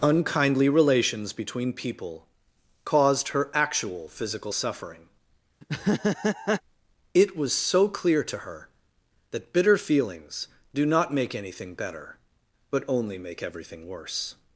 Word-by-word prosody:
Unkindly 145 Hz, -3 st, +4 dB
relations 125 Hz, -8 st, +4 dB
between 125 Hz, +4 st, -5 dB
people 85 Hz, -11 st, -8 dB, 0.6 s
caused 140 Hz, -2 st, +4 dB
her 140 Hz, -1 st, -1 dB
actual 150 Hz, -11 st, 0 dB
physical -, -, -6 dB
suffering. -, -, -4 dB, 2.1 s
It 190 Hz, 0 st, +5 dB
was 140 Hz, -5 st, -1 dB
so 190 Hz, +2 st, +4 dB
clear 165 Hz, -, +1 dB
to -, -, -6 dB
her -, -, -13 dB, 0.6 s
that -, -, -9 dB
bitter 200 Hz, +4 st, +6 dB
feelings 120 Hz, -, -2 dB, 0.2 s
do 145 Hz, +2 st, +1 dB
not 160 Hz, 0 st, +2 dB
make 130 Hz, -4 st, -1 dB
anything 95 Hz, -2 st, -9 dB
better, -, -, -9 dB, 0.5 s
but 140 Hz, -, 0 dB
only 115 Hz, -7 st, -1 dB
make 90 Hz, -2 st, -12 dB
everything 85 Hz, 0 st, -10 dB
worse. 95 Hz, -, -6 dB
140 Hz, 115 wpm, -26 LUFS, 105-150 Hz, 2.1 s, bitter